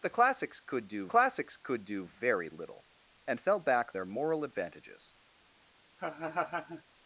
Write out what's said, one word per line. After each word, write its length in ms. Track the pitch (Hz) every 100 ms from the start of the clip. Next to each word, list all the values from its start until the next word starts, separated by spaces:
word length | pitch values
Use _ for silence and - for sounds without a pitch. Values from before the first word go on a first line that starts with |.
The 80 | 175
Classics 500 | - 247 262 143 -
could 280 | - 127 101
do 200 | 104
Classics 500 | 92 233 254 - 143 -
could 280 | - 120
do 200 | 98 101
very 460 | 87 - 123 104 80
little, 340 | 78 80 - - - - - -
and 120 | 117
fell 200 | - 202
back 320 | 156 120 117
their 140 | 95
moral 400 | 92 110 151 160
advantages. 680 | 139 104 85 76 - - - - - - - - - - - - 170 151 160 165 160 170 160 160 - -